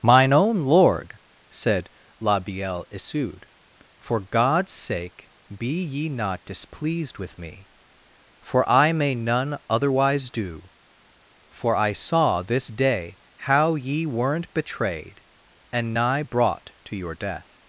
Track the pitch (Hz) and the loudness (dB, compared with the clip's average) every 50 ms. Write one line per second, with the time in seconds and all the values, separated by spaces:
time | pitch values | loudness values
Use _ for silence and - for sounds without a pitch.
0 | - 113 123 131 131 131 139 151 196 226 233 190 147 131 151 185 180 120 90 82 | 6 8 8 8 8 6 6 4 4 4 2 0 2 4 6 8 8 6 4 2
1 | 82 - - - _ _ _ _ _ _ - - - 120 104 92 - - _ - | -6 -10 -20 -20 _ _ _ _ _ _ -8 -2 0 0 0 0 -2 -8 _ -20
2 | _ - _ _ 113 107 104 98 92 104 92 95 95 95 92 87 87 _ 101 98 | _ -20 _ _ 0 2 2 2 0 -6 -6 -6 -4 -4 -4 -6 -8 _ -10 -8
3 | - - - 151 135 98 - - - _ _ _ _ _ _ _ - _ _ _ | -8 -4 -4 -4 -4 -4 -6 -12 -20 _ _ _ _ _ _ _ -20 _ _ _
4 | - - 120 110 98 - - 117 120 135 151 175 190 - - - - - 110 85 | -4 -2 -2 -2 -2 0 2 2 2 4 2 0 0 0 0 0 0 0 -2 -4
5 | 87 90 _ - - _ _ _ _ _ 101 98 117 120 151 180 185 156 135 143 | -6 -8 _ -18 -20 _ _ _ _ _ -10 -6 -4 -4 -2 -4 -4 -4 -4 -6
6 | 156 160 143 120 107 98 92 90 _ - 95 - - - - - 147 156 165 170 | -4 -4 -4 -4 -2 -4 -4 -6 _ -8 -6 -6 -6 -6 -8 -6 -4 -4 -4 -4
7 | 156 131 - - 95 - - - 85 80 - 95 95 _ _ _ _ _ _ _ | -6 -8 -8 -10 -10 -10 -10 -14 -14 -14 -14 -16 -20 _ _ _ _ _ _ _
8 | _ _ _ _ _ _ _ _ - - - 127 - - 120 131 147 160 165 160 | _ _ _ _ _ _ _ _ -12 0 0 0 2 4 4 4 4 4 2 0
9 | 143 143 131 117 113 117 120 123 135 143 147 139 _ - - 117 139 143 131 131 | 0 0 -2 -2 -2 0 0 0 -2 -4 -6 -8 _ -2 0 0 2 0 2 2
10 | 139 139 143 143 131 - - 120 101 90 82 80 90 - _ _ _ _ _ _ | 2 2 0 -2 -4 -4 -6 -6 -6 -6 -8 -12 -16 -20 _ _ _ _ _ _
11 | _ _ _ _ _ _ _ _ _ _ - - - 117 110 92 107 107 104 - | _ _ _ _ _ _ _ _ _ _ -14 -4 -2 0 2 2 0 0 0 -2
12 | - - 170 165 156 127 95 90 90 95 117 135 - - 110 110 131 135 120 95 | -4 0 2 2 4 4 2 0 0 -2 -2 -2 -2 -4 -2 0 0 0 0 0
13 | 85 87 92 _ _ _ _ - - - 139 143 156 165 165 151 123 131 143 156 | -4 -8 -14 _ _ _ _ -12 -2 2 2 4 4 2 0 -2 -4 -4 -4 -2
14 | 165 156 120 117 123 135 147 170 175 - _ 165 - - - - 117 98 85 78 | -2 -2 -2 -2 0 0 -2 -2 -6 -4 _ -6 -6 -6 -6 -4 -4 -2 -2 -6
15 | - - - - _ _ _ _ _ _ _ _ _ _ - 120 117 117 113 117 | -10 -14 -20 -20 _ _ _ _ _ _ _ _ _ _ -6 -4 -4 -2 -2 0
16 | 120 123 131 147 151 - - 123 120 104 85 - _ - - _ _ - 113 98 | 0 0 0 -2 -4 -2 0 2 2 2 2 -2 _ -20 -20 _ _ -8 -8 -6
17 | 90 85 80 - 101 98 85 82 - _ _ _ _ | -6 -6 -8 -6 -6 -8 -8 -8 -12 _ _ _ _